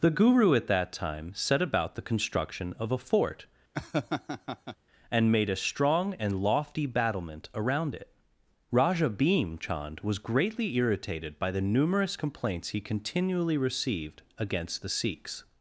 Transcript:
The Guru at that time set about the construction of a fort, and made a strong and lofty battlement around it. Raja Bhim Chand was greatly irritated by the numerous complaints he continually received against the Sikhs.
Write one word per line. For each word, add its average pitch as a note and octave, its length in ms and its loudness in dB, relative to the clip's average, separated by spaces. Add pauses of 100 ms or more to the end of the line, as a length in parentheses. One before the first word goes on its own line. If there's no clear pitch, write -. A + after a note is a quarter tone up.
The E3+ 80 6
Guru G#3+ 460 6
at A2+ 100 2
that F#2 260 0
time D#2+ 440 -4
set - 260 0
about F#2 320 0
the - 80 -6
construction F2+ 800 -2
of A2+ 120 -2
a B2+ 60 0
fort, - 480 -2 (1600)
and A2+ 220 4
made G#2+ 180 2
a F#2+ 60 0
strong E3 600 -2
and G2 260 -2
lofty C#3 440 0
battlement G2+ 680 -4
around C3+ 420 -2
it. - 160 -14 (600)
Raja D#3 360 4
Bhim A2 520 2
Chand D#2 400 -6
was G#2 180 0
greatly F#3+ 560 0
irritated F#2 640 0
by F#2 140 -2
the G2 100 0
numerous D#3+ 540 2
complaints G#2 540 -4
he G#2+ 100 -2
continually E3+ 800 -2
received A2 680 -2 (120)
against F#2 460 -4
the F#2+ 60 -8
Sikhs. - 560 -6 (160)